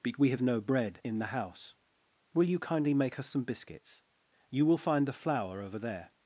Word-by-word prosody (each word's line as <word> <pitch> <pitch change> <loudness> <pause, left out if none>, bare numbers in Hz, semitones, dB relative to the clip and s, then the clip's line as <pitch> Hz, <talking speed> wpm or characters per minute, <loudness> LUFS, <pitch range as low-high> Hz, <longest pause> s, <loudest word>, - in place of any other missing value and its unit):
But 120 - -2
we 140 - +6
have 130 -1 -1
no 125 -3 +3
bread 110 -5 0
in 110 -3 -3
the 110 - -2
house. - - -6 0.6
"Will 170 +1 +5
you 180 - +2
kindly 155 -4 +1
make 135 -1 +1
us 135 0 -7
some 135 -1 -1
biscuits! - - -10 0.5
You 140 +3 +3
will 165 +1 +6
find 150 -4 +2
the 140 - -3
flour 100 - -2
over 100 +2 -8
there." 115 +1 -7
130 Hz, 210 wpm, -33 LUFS, 110-145 Hz, 0.6 s, we